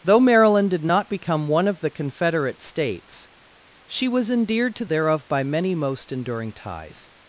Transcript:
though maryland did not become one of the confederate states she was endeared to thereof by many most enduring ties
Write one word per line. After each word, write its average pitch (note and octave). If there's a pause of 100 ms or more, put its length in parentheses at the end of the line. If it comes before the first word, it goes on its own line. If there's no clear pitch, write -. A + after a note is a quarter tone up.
though G3
maryland A3
did F3
not F3
become E3
one D#3+
of G3
the D3+
confederate D3+
states - (560)
she -
was A#3+
endeared A#3
to A#3+
thereof D#3
by C#3
many E3+
most C3+
enduring A2+
ties E2 (180)